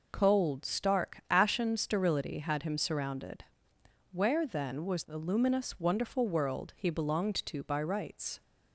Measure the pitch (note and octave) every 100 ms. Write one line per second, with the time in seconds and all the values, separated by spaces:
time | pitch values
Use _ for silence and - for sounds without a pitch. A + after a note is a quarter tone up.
0 | _ - G3 G#3 E3+ C#3 - - G3 G3
1 | - - _ F3+ G#3 - A#3 A3+ - G3+
2 | F3+ D3 - D3+ D3+ D3+ D#3 D3+ - D3+
3 | C#3 C3+ F#2 - - _ _ _ - _
4 | _ F3+ G#3 D#4 D4+ D3+ C3+ C3 F3+ F3
5 | - D#3 D#3+ G#3+ B3+ B3+ - - E3+ G#3
6 | A#3 - A#3 E3 C#3 C3 - - F3+ D#3+
7 | D3+ D#3 G#3 G3 - C#3+ - D3 D#3 G3+
8 | E3 - - - _ _ _